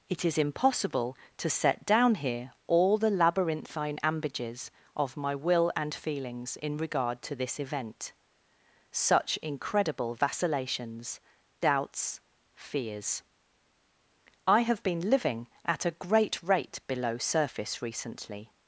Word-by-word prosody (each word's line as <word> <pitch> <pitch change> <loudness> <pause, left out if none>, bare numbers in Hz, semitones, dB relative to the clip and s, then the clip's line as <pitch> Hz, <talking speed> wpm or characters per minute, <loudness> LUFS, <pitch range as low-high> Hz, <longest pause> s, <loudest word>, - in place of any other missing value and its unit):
It 180 -1 -2
is 165 -2 +1
impossible 150 - +1 0.2
to - - -1
set - - +2
down 230 +2 +6
here 125 -6 -4 0.2
all 185 +5 +6
the 220 0 +3
labyrinthine 165 -4 +1
ambages 145 -6 -2 0.3
of 140 -3 -1
my 140 -1 -2
will 170 +3 +3
and 150 0 -1
feelings 125 -6 -5
in 150 0 -4
regard 130 -6 -2
to 145 - -5
this 130 +1 -3
event. 135 -5 -6 0.8
Such - - +4
incredible 150 - -1
vacillations, 130 -5 -2 0.4
doubts, - - +1 0.3
fears. 110 -7 -4 1.2
I 225 - +8
have 235 -2 0
been 180 +1 -1
living 120 - +2 0.2
at 170 0 0
a 175 - +2
great 200 +6 +2
rate 180 -6 +1
below 125 -3 -2
surface 140 -7 0
recently. 110 -2 -7
150 Hz, 120 wpm, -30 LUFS, 125-175 Hz, 1.2 s, I